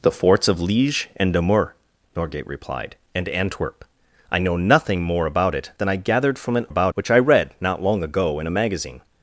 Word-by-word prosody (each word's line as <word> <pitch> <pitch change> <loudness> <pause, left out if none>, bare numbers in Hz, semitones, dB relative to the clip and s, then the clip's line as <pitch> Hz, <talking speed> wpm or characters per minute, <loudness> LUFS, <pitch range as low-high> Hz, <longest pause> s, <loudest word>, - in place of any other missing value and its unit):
"The - - +5
forts 95 +3 +4
of 100 -5 +2
Liege 120 +11 +1
and 95 -2 +1
Namur," 90 +4 +2 0.4
Norgate - - -6
replied, - - -9 0.2
"and 90 0 -3
Antwerp. 95 0 -4 0.5
I 85 - +2
know 90 -1 0
nothing 95 - +3
more 85 -1 -1
about 75 - +1
it - - -6
than 105 - -2
I 95 -1 +1
gathered 125 +8 +1
from 120 -1 -2
an 120 - -1
about 90 0 +1
which 100 +4 -4
I 120 - +8
read 125 - +5
not 90 -1 -2
long 100 -1 +1
ago 75 -1 -1
in 80 - -6
a 85 - -4
magazine. 80 - -3
95 Hz, 200 wpm, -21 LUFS, 85-105 Hz, 0.5 s, I